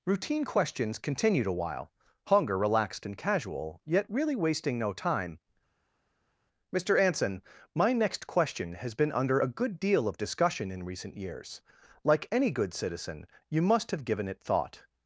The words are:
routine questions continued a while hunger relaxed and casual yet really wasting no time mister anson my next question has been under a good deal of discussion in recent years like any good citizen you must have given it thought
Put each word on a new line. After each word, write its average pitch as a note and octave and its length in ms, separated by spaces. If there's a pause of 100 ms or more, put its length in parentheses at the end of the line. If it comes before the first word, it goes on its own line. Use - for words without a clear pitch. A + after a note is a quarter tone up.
routine C4 420
questions B2+ 540
continued D3 480
a F#2+ 60
while E2 400 (360)
hunger C#3 300
relaxed G#2 480
and G2 120
casual F2 640
yet F3 240
really D4 260
wasting D#3 440
no G#2+ 160
time F#2 480 (1300)
mister F#3 240
anson C#3+ 460 (320)
my F#3+ 180
next A3+ 360
question F#2 460
has A2+ 200
been D3+ 180
under C3 280
a C3 100
good G#3 320
deal F3+ 300
of F#2+ 100
discussion G#2+ 540
in F#2 100
recent F2+ 340
years F2+ 460 (400)
like D3+ 300
any B3 180
good A2 240
citizen E2 540 (200)
you D#3 140
must G#3 300
have D3+ 120
given G2+ 240
it F#2+ 120
thought D#2+ 460 (200)